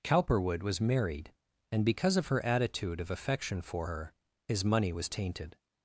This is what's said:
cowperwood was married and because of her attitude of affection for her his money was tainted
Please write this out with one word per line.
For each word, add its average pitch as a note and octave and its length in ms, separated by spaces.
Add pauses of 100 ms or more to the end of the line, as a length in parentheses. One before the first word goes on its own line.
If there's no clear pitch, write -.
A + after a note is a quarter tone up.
cowperwood F#2+ 600
was G2+ 180
married A2 500 (400)
and G#2+ 140
because F3+ 320
of F3 100
her C3+ 180
attitude A#2 540
of F2 120
affection G2+ 500
for E2+ 260
her D#2+ 280 (340)
his G2 180
money G#2 280
was E2+ 200
tainted F#2 460 (300)